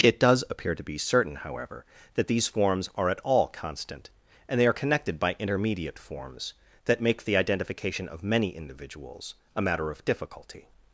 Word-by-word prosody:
It 120 -2 +8
does 125 0 +7
appear - - -3
to - - -9
be 75 - -8
certain, - - +3
however, 60 0 -10 0.3
that - - +1
these 115 -1 +3
forms 95 -3 +1
are 90 -2 +1
at - - -1
all - - +4
constant, - - -9 0.4
and 125 - +1
they 120 - +7
are 120 - +6
connected 140 - 0
by 90 0 +1
intermediate 100 -4 -2
forms 65 -2 -10 0.3
that 120 0 +3
make 115 0 +2
the 105 -2 +2
identification 95 - 0
of 80 +2 -14
many 105 -3 +1
individuals 70 -3 -12 0.2
a 110 - 0
matter 85 -5 0
of 75 - -12
difficulty. - - -5
100 Hz, 175 wpm, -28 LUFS, 80-115 Hz, 0.4 s, It